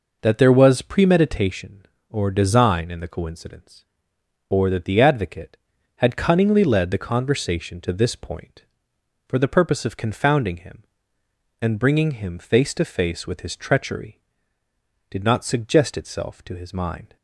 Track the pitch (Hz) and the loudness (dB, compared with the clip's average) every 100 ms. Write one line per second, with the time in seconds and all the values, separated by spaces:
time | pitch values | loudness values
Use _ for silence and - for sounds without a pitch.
0 | _ _ 110 110 131 127 135 127 - - | _ _ 0 4 6 8 6 6 -2 2
1 | 190 180 151 - 98 - - 101 _ _ | 4 4 2 0 -2 -4 -16 -20 _ _
2 | _ 110 101 95 95 120 120 85 85 85 | _ -4 -2 0 2 4 4 0 -4 -10
3 | 85 - 82 82 - - _ - _ _ | -10 -8 -8 -10 -16 -20 _ -20 _ _
4 | _ _ _ _ _ 98 95 92 90 95 | _ _ _ _ _ 0 2 -2 0 4
5 | 143 127 90 - - _ _ _ _ _ | 4 2 -6 -10 -18 _ _ _ _ _
6 | 123 - - 170 202 208 185 101 87 95 | 0 0 0 2 4 4 4 2 0 -4
7 | - 120 131 139 - 87 - 90 - 92 | -2 -4 -2 -4 -2 -6 -6 -10 -8 -2
8 | 120 - - 80 - _ _ _ _ _ | -2 -2 -12 -12 -14 _ _ _ _ _
9 | _ _ _ 127 131 - 170 143 117 - | _ _ _ -2 0 0 0 -2 -4 -6
10 | 113 - 143 147 107 87 85 - _ _ | -8 -2 0 0 -2 -6 -14 -20 _ _
11 | _ _ _ _ _ _ 113 107 127 151 | _ _ _ _ _ _ -4 0 0 2
12 | 160 120 95 85 - 117 139 - 165 - | 0 -4 -8 -10 0 2 2 -2 -4 -2
13 | 87 85 - - - - - 135 - - | -4 -4 -10 -10 -10 -12 -2 -2 0 -10
14 | 110 _ _ _ _ _ _ _ _ _ | -10 _ _ _ _ _ _ _ _ _
15 | _ 98 104 123 - 123 110 160 131 - | _ -4 0 0 -2 -6 2 2 2 -6
16 | - - 82 - - 90 87 92 87 80 | -10 -10 -10 -12 -16 -14 -10 -6 -6 -8
17 | - _ | -16 _